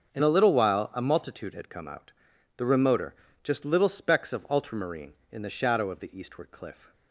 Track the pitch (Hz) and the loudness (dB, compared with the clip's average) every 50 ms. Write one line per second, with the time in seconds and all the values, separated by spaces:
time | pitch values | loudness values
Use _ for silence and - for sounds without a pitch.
0 | _ _ _ 135 147 151 156 185 208 202 156 127 113 104 98 101 107 - - 123 | _ _ _ 2 2 4 6 6 6 6 6 6 4 4 4 2 -2 -4 -6 -4
1 | 120 135 151 165 - - - - 110 95 - - - _ - 87 80 73 71 - | 0 2 0 0 0 -4 -12 -10 -12 -10 -10 -10 -14 _ -14 -14 -12 -12 -14 -16
2 | _ - _ _ _ _ _ _ _ _ _ - 123 120 135 131 135 131 123 98 | _ -20 _ _ _ _ _ _ _ _ _ -6 0 2 2 4 4 4 2 2
3 | 85 71 - _ _ _ _ _ _ - 143 - - 143 156 180 202 185 - - | 0 -6 -12 _ _ _ _ _ _ -4 -4 -4 -2 0 2 2 2 2 0 -4
4 | _ - 165 - - - 131 113 - - 143 143 - - 117 107 95 87 85 80 | _ 2 2 2 0 -6 -8 -8 -4 0 -2 -2 0 -2 -8 -6 -6 -6 -8 -10
5 | 71 69 _ _ _ _ - 113 104 101 - - 135 123 117 110 107 95 90 - | -12 -16 _ _ _ _ -12 -10 -10 -8 -6 -2 0 0 0 0 -2 -4 -6 -8
6 | - - - 95 87 - - - 78 _ - - 92 80 71 _ - _ _ _ | -12 -14 -12 -14 -14 -14 -14 -18 -18 _ -16 -16 -16 -16 -16 _ -20 _ _ _
7 | _ _ | _ _